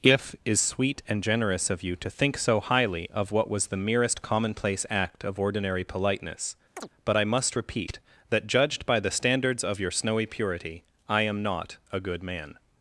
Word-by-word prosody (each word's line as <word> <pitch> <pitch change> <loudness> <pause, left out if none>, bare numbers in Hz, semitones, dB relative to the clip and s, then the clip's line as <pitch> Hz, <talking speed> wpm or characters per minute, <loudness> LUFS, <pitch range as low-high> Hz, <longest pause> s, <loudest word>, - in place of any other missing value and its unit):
If 130 0 +7
is 110 -4 +4
sweet 135 +2 +2
and 105 -1 -1
generous 110 -3 +2
of 95 -2 -3
you 90 -1 -3
to - - -6
think 140 0 +1
so 115 -3 +3
highly 100 -6 +2
of 105 -1 -3
what 110 +1 +1
was 100 -4 +1
the 100 - -5
merest 115 +4 +2
commonplace 105 -3 0
act 95 -5 -1
of 100 0 -5
ordinary 100 -2 -1
politeness, 95 +1 -3 0.5
but 105 - +2
I 105 -1 +4
must 125 +4 +2
repeat, - - -5 0.3
that 110 -1 +2
judged 135 +6 +3
by 120 -4 +4
the - - -1
standards 130 -1 +2
of 105 0 -2
your 95 -2 -1
snowy 110 +2 0
purity, 85 -7 -5 0.2
I 105 0 +4
am 105 -1 0
not 95 -6 -4
a 95 - -2
good 90 -2 -6
man. 90 -6 -8
105 Hz, 185 wpm, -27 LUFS, 95-115 Hz, 0.5 s, If